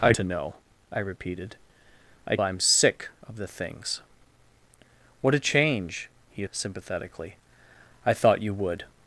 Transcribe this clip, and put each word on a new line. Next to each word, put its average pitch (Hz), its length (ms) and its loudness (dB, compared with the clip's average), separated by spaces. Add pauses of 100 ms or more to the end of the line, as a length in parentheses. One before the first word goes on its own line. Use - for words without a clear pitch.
"I 123 100 8
to 110 100 2
know," 85 340 -4 (360)
I 113 60 -2
repeated. 92 560 -6 (720)
"I 113 120 0
I'm 92 200 -2
sick - 460 4 (220)
of 113 100 -14
the 101 100 -8
things." - 520 -10 (1200)
"What 135 140 4
a 147 60 2
change," 135 680 0 (220)
he 101 200 -8
sympathetically, - 880 -8 (680)
"I 107 80 4
thought 104 300 6
you 104 100 -2
would." 95 320 -4 (220)